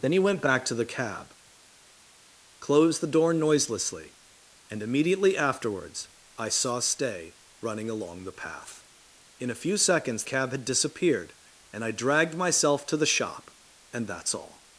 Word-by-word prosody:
"Then - - +1
he 185 - +4
went 195 0 +2
back 130 -3 +2
to 130 - 0
the 115 0 -2
cab, - - -7 1.3
closed 155 +2 +4
the 170 - -3
door 160 +2 +4
noiselessly, 155 -3 0 0.6
and 105 0 -8
immediately 175 - +2
afterwards 120 - -3 0.3
I - - -6
saw 120 -1 +1
Stay 120 - -2 0.3
running 110 0 -6
along 95 -5 -9
the 95 - -12
path. - - -13 0.6
In 125 -1 -4
a 115 - -9
few 185 +6 -1
seconds 165 - +3
cab 130 -1 -2
had 135 -2 -7
disappeared 130 -2 +1 0.4
and 105 +3 -9
I 115 - -2
dragged 145 +8 +2
myself 150 -5 +3
to 155 - -1
the 155 - +1
shop 155 - 0 0.4
and 120 -1 -5
that's 100 - -3
all." - - -15
140 Hz, 155 wpm, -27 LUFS, 115-160 Hz, 1.3 s, he